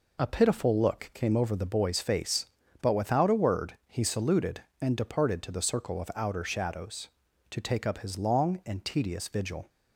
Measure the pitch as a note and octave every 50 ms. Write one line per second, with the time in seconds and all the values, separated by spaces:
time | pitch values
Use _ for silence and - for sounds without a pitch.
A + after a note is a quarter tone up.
0 | _ _ _ - B2+ - - - A3+ A3+ - - - B2+ A2 G#2+ A2+ G#2 - -
1 | - - _ - - A2+ A2 A#2 B2 A2 G#2+ F2+ F#2+ F#2 - G#2+ G2+ F2+ F2 -
2 | - - G#2+ F2 - - - - - _ _ _ _ _ _ - - B2 G#2+ G#2
3 | G#2 - B2 C3+ E3+ G3 A3 A3 F3+ B2 F#2 - - - - _ _ _ - B2
4 | A#2 - - A2+ A2 C3 F#3 - F2+ F2 F2+ - - _ _ _ C3+ C3 B2 A#2
5 | A2+ - - - D3+ B2+ G2 F2 - - F#2+ A2+ - - - B2 - - F2 F2+
6 | F2+ - - A2 A2 G#2 F#2+ F2+ E2+ - - G#2+ F#2+ E2+ E2 E2+ E2+ - - -
7 | - - _ _ _ _ _ _ _ _ - - - - B2 A2+ - A2 G2 -
8 | - G2 F#2 G2 G2 G#2+ A#2 C3 D3+ E3+ F#3 F#3 _ - G2 F#2+ _ - - D3
9 | B2 F#2+ E2+ - - - - G#2+ G2 F#2+ E2+ D#2+ E2 _ _ _ _ _ _